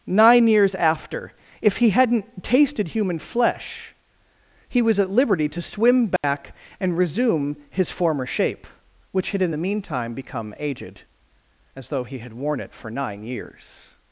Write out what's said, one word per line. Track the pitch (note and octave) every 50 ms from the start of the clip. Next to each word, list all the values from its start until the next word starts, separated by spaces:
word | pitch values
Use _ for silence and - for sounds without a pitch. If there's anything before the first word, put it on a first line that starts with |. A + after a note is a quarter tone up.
| _
Nine | - F3+ G#3 A3 A3+ B3 A#3+ A#3
years | A3+ A3 G#3+ G3+ F#3+ F#3+
after, | - F3 D#3+ E3 - - - - A#2 F#2+ F#2+ - _ _ - - -
if | - G#3 -
he | - A#3+ A3
had' | F3 B3 C4 A3+
not | A#3+ A3+ - - _ - -
tasted | - A#3+ C#4 D4 - - - G3 D#3+
human | - A3 G#3 F#3 F3 D#3
flesh, | - - - A#3 B3 F3 - - - - - - - - _ _ _ _ _ _ _ _ _ _ _ _ _ _ _
he | _ - A#3+
was | A#3 A3+ G#3+ F#3
at | G3 F#3
liberty | G3 A3+ C#4 A#3+ G3+ D#3+ D3+ D3
to | - E3+
swim | - - - G3+ A3 A#3+ B3+ B3+ A#3+
back | F#3 D3+ - - C#3+ C#3+ - - - - - - - - _
and | - F#3 E3+
resume | E3+ F3+ D#3+ C#3+ F#3+ B3+ B3 F3 D3+ C#3 C#3+ D3 - - _
his | - F#3+ F3 -
former | - - F3+ E3 D3+ C#3 B2+
shape, | - - - G3 C#3+ G2+ - - - - _ _ _ _ _ _ _
which | - F#3+ - -
had | - F#3
in | F#3 E3+
the | D#3+
meantime | D3+ E3+ F#3+ G#3 G#3+ G3 - D#3 B2+ A#2 A#2 A#2
become | C3+ B2+ - - B2 G#2+ G#2+ G#2 -
aged, | D3+ D3 C3+ - G#2+ F#2+ G2 - - _ _ _ _ _ _ _ _ _ _ _ _ _ _
as | C3+ B2 -
though | D3+ C3+ B2+
he | G#2+ C3 A#2+
had | A2+ A#2 A2
worn | A#2+ C#3 D3 D3+ B2
it | G2+ - -
for | - - A2+
nine | A2+ C3 C#3 A2+ G2+ G2+ G#2+
years. | A2+ B2+ G#2+ F2+ - - - - - - - - - _ _ _ _